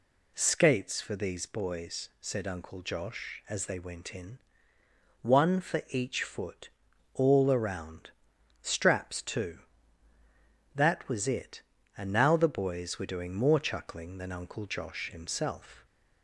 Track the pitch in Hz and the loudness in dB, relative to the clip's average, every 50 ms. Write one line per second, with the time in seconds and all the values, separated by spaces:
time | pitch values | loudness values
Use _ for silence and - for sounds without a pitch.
0 | _ _ _ _ _ _ _ - - - - - 170 156 131 98 92 - - - | _ _ _ _ _ _ _ -2 0 0 4 6 6 6 6 4 0 -6 -8 -8
1 | - - 107 95 104 95 90 87 - - - 117 101 90 87 85 85 85 - - | -6 -6 -4 -4 -2 -4 -4 -6 -8 -8 -6 -4 -4 -2 -4 -6 -8 -8 -10 -12
2 | - - _ _ - - - 107 87 98 90 90 87 - - 92 90 - 98 85 | -12 -12 _ _ -10 -6 -6 -4 -4 -4 -6 -6 -8 -10 -12 -10 -6 -6 -4 -4
3 | 87 110 - - - - - - _ - 107 98 - - 95 90 87 90 87 85 | -4 -6 -8 -10 -10 -10 -12 -14 _ -6 -6 -6 -4 -4 -6 -6 -6 -8 -10 -10
4 | 87 - - 95 90 92 123 - _ _ _ _ _ _ _ _ _ _ _ _ | -12 -12 -12 -10 -12 -12 -14 -16 _ _ _ _ _ _ _ _ _ _ _ _
5 | _ _ _ _ - 117 127 139 156 175 185 185 - - - 151 - - - 127 | _ _ _ _ 4 6 6 8 8 6 2 0 0 -2 -4 -4 -4 -2 -2 -2
6 | 123 127 - - - - - - 95 85 - _ - - _ _ _ _ _ _ | -2 -2 -4 -6 -6 -6 -6 -6 -6 -6 -8 _ -20 -20 _ _ _ _ _ _
7 | _ _ _ - 131 135 139 139 135 135 131 123 110 101 92 85 80 80 80 - | _ _ _ 2 6 8 8 8 8 6 4 4 2 -2 -4 -4 -8 -10 -14 -16
8 | _ - _ _ _ _ _ _ _ _ _ _ - - - - - 185 143 107 | _ -20 _ _ _ _ _ _ _ _ _ _ -4 -4 -4 4 6 4 4 4
9 | - - - - - - - 131 101 87 82 - - _ _ _ _ _ _ _ | 0 -6 -10 -10 -8 -4 -4 -2 -4 -4 -6 -12 -20 _ _ _ _ _ _ _
10 | _ - _ _ - _ _ _ _ _ _ _ _ _ _ 139 143 165 180 - | _ -20 _ _ -20 _ _ _ _ _ _ _ _ _ _ 4 4 4 4 2
11 | - - 127 104 98 135 123 90 - - - - _ _ _ _ _ _ _ - | -4 -4 -4 -2 0 0 -2 -2 -4 -10 -18 -20 _ _ _ _ _ _ _ -8
12 | 101 95 98 110 127 147 165 160 165 156 - - 95 92 87 87 87 87 - - | -4 0 4 4 6 6 6 6 4 2 2 0 -2 -2 -2 -4 -6 -8 -6 -6
13 | 98 - 92 87 90 90 92 98 120 143 160 147 - - - 87 - - - 87 | -6 -4 -4 -4 -4 -4 -2 2 4 4 4 4 2 -2 -6 -6 -8 -10 -12 -10
14 | 82 87 95 92 92 92 92 90 90 87 - 110 104 95 - - 82 85 - - | -10 -10 -10 -8 -8 -6 -6 -8 -8 -8 -8 -10 -8 -6 -6 -8 -8 -8 -8 -8
15 | - - - 82 85 - - - 156 139 90 - - - - - - _ _ _ | -8 -8 -10 -10 -8 -8 -4 -4 -4 -4 -4 -8 -14 -20 -20 -20 -20 _ _ _
16 | _ _ _ _ | _ _ _ _